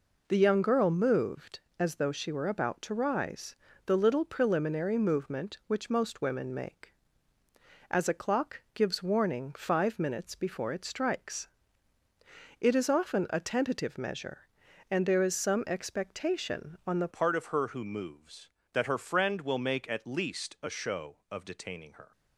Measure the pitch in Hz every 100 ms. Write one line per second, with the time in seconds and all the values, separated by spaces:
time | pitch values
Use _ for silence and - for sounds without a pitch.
0 | _ _ _ 196 196 196 190 262 190 170
1 | 240 202 110 - - - _ - 175 -
2 | 143 143 - 151 160 208 120 - - 214
3 | 277 220 101 - - - _ - - 190
4 | 214 277 320 - 240 170 156 156 180 226
5 | 202 147 139 135 190 - _ 214 - 233
6 | 226 - 135 131 131 131 127 _ - _
7 | _ _ _ _ _ _ - - - 180
8 | 175 170 - 208 302 - _ - 208 -
9 | 185 214 202 123 135 - - 160 208 220
10 | 151 120 - - 185 - 113 165 - -
11 | 262 - - - - _ _ _ _ _
12 | _ _ - - - - 240 254 254 285
13 | 359 202 - 170 - 240 262 - 139 -
14 | 123 - - - _ _ _ - _ 190
15 | 185 185 185 - - 202 - 180 - 208
16 | 190 - 311 359 - - 147 170 - 175
17 | 175 - 165 165 - 151 131 131 104 104
18 | 87 73 76 - - _ _ 127 120 131
19 | - 175 196 202 139 127 127 131 - 113
20 | 120 139 165 - - - - - 120 92
21 | 76 87 _ 101 90 90 - 90 78 -
22 | 71 _ _